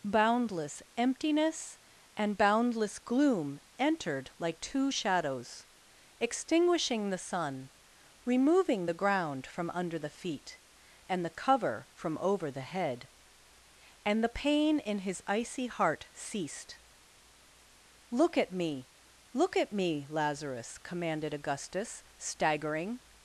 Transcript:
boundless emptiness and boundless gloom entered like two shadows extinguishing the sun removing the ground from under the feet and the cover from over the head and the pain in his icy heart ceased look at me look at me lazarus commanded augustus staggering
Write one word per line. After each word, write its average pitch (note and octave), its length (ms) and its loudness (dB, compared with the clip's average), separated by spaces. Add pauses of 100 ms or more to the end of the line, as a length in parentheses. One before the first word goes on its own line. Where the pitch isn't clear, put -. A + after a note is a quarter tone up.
boundless G#3+ 760 2 (160)
emptiness D4+ 800 0 (400)
and G#3 200 0
boundless A3 600 2
gloom A3+ 640 2 (180)
entered A#3 600 0
like E3 240 -4
two C4+ 280 0
shadows E3 800 -2 (540)
extinguishing C#4 920 2
the F#3 80 -2
sun C#3 520 -6 (540)
removing C4 600 4
the E3+ 100 0
ground E3+ 520 0
from E3+ 240 -4
under E3+ 280 -4
the D3+ 120 -6
feet - 500 -8 (480)
and F3+ 160 0
the E3 60 -2
cover F3 640 0
from D#3+ 240 -4
over F3+ 320 0
the C3+ 100 -8
head C3+ 480 -4 (960)
and G#3+ 180 2
the A3+ 60 2
pain D4 520 4
in G#3 200 -2
his F#3 260 -4
icy A#3 400 -2
heart G3 460 0
ceased - 680 -8 (1300)
look D#4 260 4
at A#3 160 0
me D#3+ 380 -4 (420)
look F4 240 2
at E4+ 160 2
me E3+ 380 0
lazarus D3 680 -2
commanded D#3+ 540 -4
augustus D3+ 720 -6 (140)
staggering D#3 840 -2 (240)